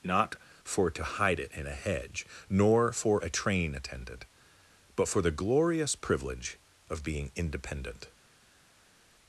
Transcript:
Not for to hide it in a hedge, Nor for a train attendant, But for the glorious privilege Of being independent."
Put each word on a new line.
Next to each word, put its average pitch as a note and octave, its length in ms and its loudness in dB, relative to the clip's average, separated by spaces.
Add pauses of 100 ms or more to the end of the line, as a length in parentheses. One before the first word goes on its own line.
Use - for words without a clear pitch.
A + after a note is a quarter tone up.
Not F#2+ 320 0 (260)
for F2+ 280 2
to D#2+ 120 -8
hide F2 380 0
it C#2 120 -8
in C#2+ 140 -8
a D2 80 -8
hedge, C#2+ 520 -4 (220)
Nor A2 440 6
for G#2 280 4
a F2+ 100 -4
train F2 440 0
attendant, B1 520 -10 (680)
But F#2 140 2
for G#2 140 2
the E2+ 80 4
glorious D3 680 2
privilege C2 640 -4 (320)
Of D2+ 140 -6
being D2 320 -4
independent." C#2+ 760 -6 (1200)